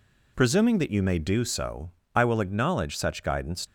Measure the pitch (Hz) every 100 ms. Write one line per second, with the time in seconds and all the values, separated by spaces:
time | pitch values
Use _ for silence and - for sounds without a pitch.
0 | _ _ _ - 127 170 233 220 147 101
1 | 95 87 78 107 120 - 62 58 85 _
2 | _ 117 120 113 95 101 143 160 76 -
3 | 82 - - 71 69 90 -